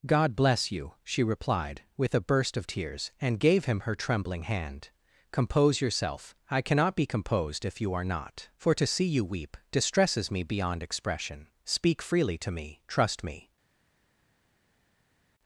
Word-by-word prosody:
"God 155 Hz, -5 st, +4 dB
bless 135 Hz, -5 st, +4 dB
you!" -, -, -7 dB
she -, -, -1 dB
replied, 110 Hz, -4 st, -1 dB
with -, -, 0 dB
a -, -, +2 dB
burst 135 Hz, +5 st, +2 dB
of -, -, -4 dB
tears, -, -, -5 dB
and 120 Hz, -5 st, 0 dB
gave 165 Hz, +2 st, +6 dB
him 115 Hz, -8 st, 0 dB
her 110 Hz, 0 st, -3 dB
trembling 90 Hz, -9 st, -2 dB
hand. 80 Hz, -9 st, -6 dB, 0.4 s
"Compose 145 Hz, +2 st, +4 dB
yourself. 125 Hz, -7 st, -2 dB
I 130 Hz, -, +2 dB
cannot 150 Hz, +7 st, +3 dB
be 155 Hz, -, +2 dB
composed 85 Hz, -, -2 dB
if 95 Hz, +3 st, -6 dB
you 100 Hz, -4 st, -1 dB
are 90 Hz, 0 st, -2 dB
not, 85 Hz, -7 st, -6 dB
for 165 Hz, -2 st, +3 dB
to 145 Hz, -, +2 dB
see 185 Hz, +8 st, +2 dB
you 135 Hz, -, +1 dB
weep 85 Hz, -5 st, -8 dB, 0.2 s
distresses 170 Hz, -, +3 dB
me 90 Hz, -3 st, -2 dB
beyond 90 Hz, -2 st, -3 dB
expression. 75 Hz, -3 st, -5 dB, 0.2 s
Speak 170 Hz, -2 st, +2 dB
freely 165 Hz, -, +1 dB
to 100 Hz, -, -5 dB
me. 75 Hz, -3 st, -10 dB
Trust -, -, +1 dB
me." -, -, -10 dB
110 Hz, 160 wpm, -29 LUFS, 90-145 Hz, 0.4 s, gave